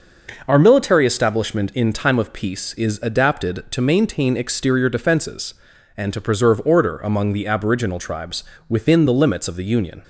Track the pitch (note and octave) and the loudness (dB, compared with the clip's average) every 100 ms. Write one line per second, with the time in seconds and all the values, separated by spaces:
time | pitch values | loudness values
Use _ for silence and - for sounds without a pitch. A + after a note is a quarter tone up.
0 | _ _ - - - C#3+ F#3+ C4+ - F3 | _ _ -20 -16 2 6 8 6 4 2
1 | B2+ - A2+ A2 G#2 G#2+ G2 B2+ A2+ G#2+ | 4 2 0 0 -2 -2 -2 0 -2 0
2 | C#3+ B2+ G#2 - G2+ F#2 - - A2+ G#2+ | 0 0 -2 -6 -8 -8 -12 -4 -4 -2
3 | A#2+ A2+ C3+ D3 - F#2 - - B2+ F3+ | -4 0 0 0 -6 -6 -8 -4 0 0
4 | A3+ - C3 A#2 B2 - C3+ B2+ B2+ A#2 | 0 -2 -2 -2 -4 -4 0 0 0 0
5 | - D#3+ - G#1+ - - _ _ _ - | 0 0 -2 -12 -14 -16 _ _ _ -8
6 | G2+ G2+ G#2+ G2+ A#2 A2 D3+ E3+ G#2+ D2+ | -6 -6 -4 2 4 4 4 2 2 -4
7 | - G#2 G#2 G2+ G2 G#2+ G#2+ A#2+ A2+ F2 | -4 -2 0 -2 -2 -2 0 0 -2 -4
8 | - D#2+ E2+ - - - _ A2+ - E3 | -8 -10 -8 -12 -14 -20 _ -2 4 4
9 | C#3+ B2 D3+ F2 - F2 F#2+ A#2 E2+ D#2 | 4 4 2 0 -6 -8 -2 -2 -2 -8